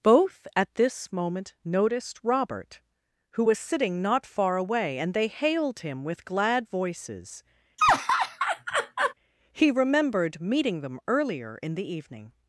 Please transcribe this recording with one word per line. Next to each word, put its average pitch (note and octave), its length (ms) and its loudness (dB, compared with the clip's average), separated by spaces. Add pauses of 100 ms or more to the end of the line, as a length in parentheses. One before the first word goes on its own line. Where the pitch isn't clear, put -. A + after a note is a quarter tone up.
Both D4 520 6
at F#3+ 200 0
this - 360 0
moment F3+ 420 -4 (100)
noticed G#3+ 600 0
Robert, A#3 580 -2 (500)
who A3+ 120 0
was A3 180 6
sitting F#3 420 0
not A3+ 240 0
far F#3 320 0
away, F#3 400 -2
and E3 160 -2
they A3 140 2
hailed D4+ 540 -2
him C#3 240 -8
with - 200 -6
glad G#3+ 440 0
voices. E3+ 720 -6 (2000)
He D4+ 220 4
remembered B3 680 0
meeting G#3+ 400 0
them C3 260 -8
earlier F3 540 -2
in D#3 140 -4
the F3 180 -6
evening. A#2 400 -12 (160)